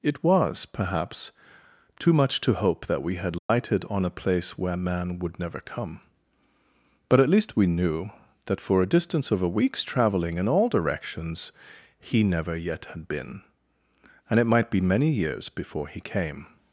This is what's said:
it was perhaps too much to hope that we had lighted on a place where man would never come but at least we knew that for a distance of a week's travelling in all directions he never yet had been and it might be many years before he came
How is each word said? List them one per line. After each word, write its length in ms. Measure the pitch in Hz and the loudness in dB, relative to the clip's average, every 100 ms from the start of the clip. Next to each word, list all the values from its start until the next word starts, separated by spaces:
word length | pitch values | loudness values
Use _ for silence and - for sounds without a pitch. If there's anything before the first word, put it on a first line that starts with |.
it 220 | - 143 | -2 0
was 420 | 165 185 95 - | 4 4 4 0
perhaps 640 | - - 92 90 80 - - _ - - - _ _ _ | -8 -4 -2 0 -2 -8 -12 _ -20 -20 -20 _ _ _
too 140 | 170 | 2
much 280 | 160 135 - | 4 2 2
to 120 | - | 0
hope 340 | 101 98 82 | 2 2 0
that 180 | - 76 | -2 -2
we 140 | 76 90 | -2 -2
had 180 | 92 | -4
lighted 500 | 85 - 120 - 98 - | -4 -2 -2 0 -2 -2
on 180 | 98 | -2
a 60 | 90 | -2
place 460 | - - 90 - - | -2 -2 0 -2 -6
where 200 | 90 90 | -4 -2
man 420 | 90 90 90 90 | -2 -2 -4 -4
would 200 | 87 82 | -6 -6
never 200 | 85 76 | -8 -8
come 420 | - - 107 80 _ _ _ _ _ _ _ _ _ _ _ | -10 -10 -8 -12 _ _ _ _ _ _ _ _ _ _ _
but 100 | 127 | 4
at 100 | 131 | 6
least 280 | 202 - - | 4 4 2
we 100 | 92 | 2
knew 420 | 85 90 78 98 - _ _ | 4 0 -2 -6 -14 _ _
that 160 | - 98 | -4 -4
for 200 | - 95 | 2 2
a 80 | 92 | 4
distance 440 | 170 - 156 - | 2 2 -4 0
of 100 | 98 | 0
a 60 | 90 | 2
week's 340 | 101 131 - | 2 0 -2
travelling 540 | - 131 110 98 82 85 | -4 0 2 2 -2 -2
in 100 | 101 | 0
all 220 | 160 233 | 0 2
directions 840 | 120 78 71 - - 82 82 - _ - - - _ | 0 0 -4 -8 -8 -8 -8 -10 _ -20 -20 -20 _
he 240 | - 117 | -2 2
never 320 | 104 85 82 | 2 0 -2
yet 300 | 85 85 80 | -6 -6 -8
had 240 | - 85 78 | -10 -14 -8
been 340 | 73 64 - _ _ _ _ _ _ - _ _ | -8 -8 -14 _ _ _ _ _ _ -20 _ _
and 80 | 113 | 2
it 60 | |
might 260 | 117 117 110 | 4 4 4
be 100 | 95 | 2
many 300 | 90 101 151 | 2 4 2
years 380 | 131 78 58 - | 2 -2 -4 -10
before 400 | - 80 78 73 | -10 -8 -8 -8
he 100 | - | -10
came 480 | - 101 80 73 - _ _ | -6 -4 -4 -8 -18 _ _